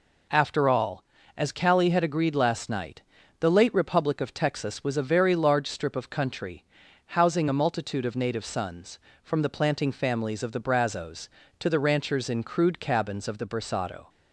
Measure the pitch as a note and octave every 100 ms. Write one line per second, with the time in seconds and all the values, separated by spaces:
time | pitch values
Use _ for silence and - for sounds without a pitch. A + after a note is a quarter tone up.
0 | _ _ _ D3+ C#3+ - C#3 A#2+ A2 -
1 | _ _ _ - D3 - F3+ F3+ F3+ F3
2 | D#3+ D3 E3 C#3+ A#2+ A2+ - G#2+ D#2+ -
3 | _ _ _ _ E3 F3+ A#3 G3 D#3 F3
4 | D3 C#3 C3 - D3 - G#2 - C#3+ C#3
5 | C3 E3+ F#3 F3 D3+ D3 C#3+ - C#3+ C3
6 | - - C3+ - F#2+ F2 _ _ - _
7 | _ F3 F3 E3+ D3+ C#3 D#3+ - - C#3
8 | B2 B2 B2 A#2 - B2+ G2 E2+ F#2 -
9 | _ _ - D#3+ D3 - D3+ C#3+ C#3+ -
10 | C3 A#2 A2 A2 A#2+ A#2+ A#2+ B2+ A#2 G2+
11 | E2 E2 - - _ _ F3 D#3 D3 D3
12 | - C#3 A#2+ A#2 A2 - F3 E3 - A#2+
13 | G#2 G2+ G#2+ G#2 G2+ A2+ - G#2 F2+ -
14 | - _ _